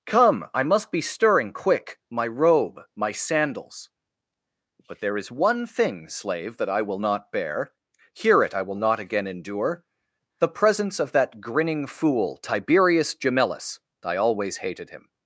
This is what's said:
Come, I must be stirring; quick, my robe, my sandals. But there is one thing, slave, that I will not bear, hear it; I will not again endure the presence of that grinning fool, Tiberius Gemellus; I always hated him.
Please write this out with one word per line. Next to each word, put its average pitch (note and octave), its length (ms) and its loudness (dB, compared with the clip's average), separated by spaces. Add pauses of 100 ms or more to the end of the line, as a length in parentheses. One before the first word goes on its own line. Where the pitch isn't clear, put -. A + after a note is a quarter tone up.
Come, G#3 480 4
I C3 100 0
must F#3+ 280 0
be F3 100 -2
stirring; F3 520 2
quick, - 460 -2 (100)
my A#2 180 -2
robe, B2+ 540 2 (140)
my G#2+ 160 -2
sandals. D3 800 -4 (960)
But - 120 -14
there G#2 180 -2
is G2 140 -8
one G#3+ 340 0
thing, C3 440 -4
slave, F#2+ 480 -6
that G#2 120 -2
I G2+ 120 0
will G2+ 180 -4
not G2+ 320 -2
bear, F2+ 400 -4 (420)
hear G3 300 4
it; F#2+ 100 -2
I G2 80 -2
will G2 140 -6
not A2 240 0
again G2+ 280 -4
endure G2+ 580 -6 (540)
the E3 80 4
presence G#3 520 0
of D3+ 120 -2
that B2+ 280 2
grinning D3 460 -2
fool, A#2 520 0
Tiberius D#3+ 760 2
Gemellus; B2+ 640 -2 (240)
I F2 120 -2
always G2+ 420 0
hated F2+ 320 -8
him. C#2 220 -20 (140)